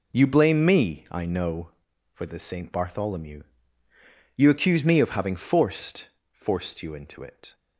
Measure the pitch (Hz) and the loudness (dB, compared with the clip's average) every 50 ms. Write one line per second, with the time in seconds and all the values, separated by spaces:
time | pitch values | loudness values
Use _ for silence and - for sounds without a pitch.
0 | _ _ - 123 135 135 131 147 151 160 160 151 156 175 196 180 120 87 73 71 | _ _ 2 2 2 4 6 4 4 6 4 4 4 4 4 4 2 0 -4 -8
1 | _ - - 87 85 85 87 90 87 85 82 82 82 - _ _ _ _ _ _ | _ -10 -8 -6 -4 -2 -2 -2 -2 -2 -4 -6 -10 -12 _ _ _ _ _ _
2 | _ _ _ - 87 80 82 85 - - 95 87 85 82 - 95 90 87 - 104 | _ _ _ -12 -10 -10 -8 -10 -8 -8 -8 -8 -10 -6 -4 -4 -4 -2 -4 -6
3 | 104 107 95 85 80 76 73 73 - _ _ _ _ _ _ _ _ _ _ _ | -4 -4 -4 -6 -8 -10 -14 -16 -18 _ _ _ _ _ _ _ _ _ _ _
4 | _ - _ _ _ _ _ - 139 147 143 - - 185 175 160 127 165 165 156 | _ -20 _ _ _ _ _ 4 4 4 4 4 2 2 2 2 2 4 4 4
5 | 123 - - - 92 95 95 - - - - 175 135 98 - - - - - - | 4 2 0 -4 -2 -2 -4 -6 -4 0 2 2 2 2 -2 -6 -8 -6 -8 -10
6 | - _ _ _ _ _ _ _ - - 98 90 - - - - - 80 76 71 | -12 _ _ _ _ _ _ _ -2 -2 -2 -2 -2 -6 -8 -8 -10 -10 -10 -12
7 | 71 - - - 67 - _ _ - - - _ _ _ _ | -14 -16 -16 -16 -16 -16 _ _ -20 -20 -20 _ _ _ _